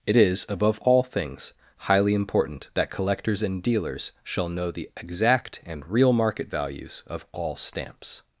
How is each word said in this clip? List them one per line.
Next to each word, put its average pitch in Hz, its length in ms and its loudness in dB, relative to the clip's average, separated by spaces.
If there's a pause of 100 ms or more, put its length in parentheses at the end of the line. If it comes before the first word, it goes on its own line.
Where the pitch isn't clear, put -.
It 107 80 2
is, 92 340 6
above 107 320 2
all 127 220 6
things, 76 500 -6 (240)
highly 101 380 4
important 98 580 -2
that 82 160 0
Collectors 98 540 -2
and 95 180 -2
Dealers 90 500 -2 (120)
shall 87 260 -4
know 87 220 -2
the 82 260 -8
exact 101 680 -2
and 76 240 -10
real 123 260 4
market 110 360 0
values 71 560 -6
of - 260 -8
all 82 240 -6
Stamps. - 680 -8 (160)